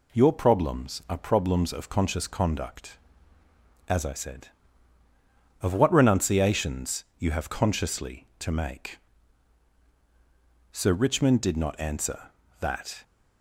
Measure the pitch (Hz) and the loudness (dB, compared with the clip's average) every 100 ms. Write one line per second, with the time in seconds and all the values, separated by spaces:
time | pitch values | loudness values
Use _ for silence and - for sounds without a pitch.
0 | _ 117 139 160 123 107 76 64 - - | _ 4 4 6 4 4 0 -6 -10 -14
1 | - 85 - 110 92 90 85 - - - | -8 -8 0 0 2 2 0 -4 -4 0
2 | 95 90 - - 87 78 64 - - - | 0 -2 -6 -2 -2 0 -6 -12 -20 -20
3 | _ _ _ _ _ _ _ _ - 90 | _ _ _ _ _ _ _ _ -2 -2
4 | 80 65 67 64 - _ _ _ _ _ | -2 -8 -12 -14 -20 _ _ _ _ _
5 | _ _ _ _ _ _ 95 95 139 165 | _ _ _ _ _ _ -4 2 4 6
6 | 123 92 - 98 98 107 80 65 64 - | 6 4 2 2 4 2 -4 -6 -8 -10
7 | - _ 85 76 - - 110 - - - | -12 _ -4 -4 -6 -2 0 0 -6 -6
8 | 65 64 _ _ - 80 73 64 - - | -10 -14 _ _ -4 -4 -4 -8 -16 -20
9 | _ _ _ _ _ _ _ _ _ _ | _ _ _ _ _ _ _ _ _ _
10 | _ _ _ _ _ _ _ - 107 90 | _ _ _ _ _ _ _ -2 0 2
11 | 135 - 139 123 98 80 78 - 78 73 | 0 2 2 4 2 -2 -4 -4 -6 -4
12 | - 69 - _ _ _ 76 65 - - | -6 -8 -16 _ _ _ -6 -6 -10 -18
13 | _ _ _ _ | _ _ _ _